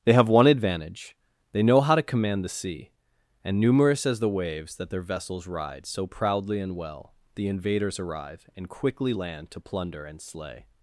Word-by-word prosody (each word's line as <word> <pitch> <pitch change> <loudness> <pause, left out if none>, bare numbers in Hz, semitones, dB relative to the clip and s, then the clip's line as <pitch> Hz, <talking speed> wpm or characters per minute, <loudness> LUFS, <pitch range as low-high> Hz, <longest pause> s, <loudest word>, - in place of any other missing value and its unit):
They 115 - +7
have 125 -1 +7
one 115 +4 +8
advantage: 100 - +1 0.4
they 105 - 0
know 120 +5 +7
how 145 +3 +4
to 160 - +5
command 105 -9 -1
the 90 - -7
sea, 90 -4 -8 0.5
and 95 +1 -2
numerous 140 +5 +5
as 125 -5 -1
the 110 -3 0
waves 80 -3 -6
that 90 - -9
their 90 0 -6
vessels 90 0 -7
ride 75 -7 -9
so 95 -1 -5
proudly 100 +1 -2
and 95 -2 -6
well, 80 -4 -12 0.2
the 100 -1 -4
invaders 100 +1 -2
arrive 80 -6 -10
and 90 -1 -11
quickly 130 +3 -2
land 85 -6 -7
to - - -13
plunder 85 -6 -8
and 75 +1 -16
slay. - - -14
95 Hz, 190 wpm, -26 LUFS, 85-115 Hz, 0.5 s, one